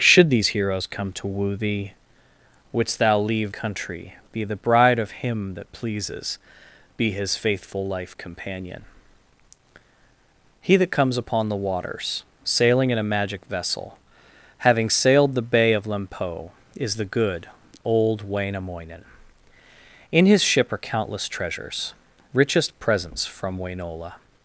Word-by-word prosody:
Should 180 -5 +10
these 110 -6 +4
heroes 100 -3 -1
come 100 -1 -6
to 100 - -7
woo 100 0 -3
thee, 100 -1 -4 0.8
Wouldst 115 -1 +1
thou 110 -3 +4
leave 110 -1 -2
country, 105 -2 -8 0.2
Be 110 - -4
the 105 0 -5
bride 120 +3 +5
of 105 -3 -4
him 110 -6 -4
that - - -14
pleases, 105 -6 -6 0.6
Be 110 -3 0
his 100 -1 -1
faithful 100 -2 -3
life 95 -2 -7
companion? 95 0 -11 1.7
"He 190 - +4
that 185 -2 +3
comes 130 -3 +2
upon 115 -2 -2
the 105 - -3
waters, 95 -2 -4 0.2
Sailing 125 +2 +4
in 120 - +1
a 110 - -1
magic 100 -2 -3
vessel, - - -4 0.6
Having 115 -3 +4
sailed 135 +2 +6
the 125 - 0
bay 115 -1 +4
of 105 -2 +1
Lempo, 100 -3 -7 0.2
Is 110 - -3
the 110 - -3
good, 105 0 -2 0.4
old 110 -2 +1
Wainamoinen; 95 -5 -6 1.1
In 170 +4 +7
his 205 -3 +7
ship - - +4
are - - -3
countless - - -4
treasures, - - -5 0.4
Richest - - +2
presents - - -1
from 95 -1 -7
Wainola. 85 -2 -9
105 Hz, 135 wpm, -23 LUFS, 95-115 Hz, 1.7 s, Should